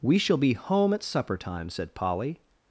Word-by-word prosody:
"We 145 +10 +5
shall 200 - +4
be 135 -3 +4
home 200 - +2
at 210 - -3
supper 95 - -2
time," 90 -2 -8
said 90 -2 -7
Polly. 95 - -3
125 Hz, 200 wpm, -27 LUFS, -, -, We